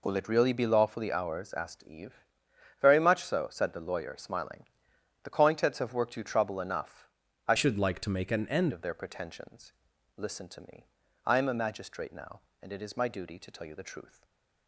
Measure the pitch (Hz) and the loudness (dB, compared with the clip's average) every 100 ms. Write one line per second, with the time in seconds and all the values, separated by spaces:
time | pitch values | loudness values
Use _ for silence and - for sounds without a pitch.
0 | - 98 92 113 127 123 117 110 107 - | 0 -2 2 4 4 2 4 6 4 0
1 | 110 82 87 80 104 - 85 - - 78 | -2 -2 -2 -6 -6 -6 -8 -10 -18 -16
2 | 104 - _ _ _ _ - _ 139 147 | -16 -18 _ _ _ _ -20 _ 8 8
3 | 165 180 - 90 71 - 92 87 82 87 | 6 4 0 -2 -2 -2 -2 -2 -4 -4
4 | 67 71 - 92 73 - - _ _ _ | -4 -12 -6 -6 -6 -12 -20 _ _ _
5 | _ _ - - 151 156 151 - 120 123 | _ _ -8 4 4 6 -2 0 -4 -2
6 | 117 - 107 113 101 95 92 87 - - | -2 -4 0 2 2 -2 -2 -4 -6 -16
7 | - _ _ _ - 113 147 101 95 90 | -20 _ _ _ 2 4 4 2 0 0
8 | - 95 92 113 107 151 180 87 87 82 | -2 -2 0 -2 0 0 0 0 -6 -6
9 | 92 - 85 - - - - _ _ _ | -10 -8 -10 -10 -16 -18 -20 _ _ _
10 | _ - 101 - 90 - - - _ _ | _ -8 -8 -8 -12 -14 -16 -20 _ _
11 | _ _ - 123 139 117 110 107 95 - | _ _ 2 2 2 0 -2 -4 -12 -10
12 | 80 82 - - _ _ 95 98 104 120 | -10 -10 -14 -16 _ _ -12 -8 -8 -2
13 | 123 104 87 87 - - 82 78 - - | -2 -2 -10 -12 -16 -14 -12 -12 -12 -14
14 | - _ _ _ _ _ | -16 _ _ _ _ _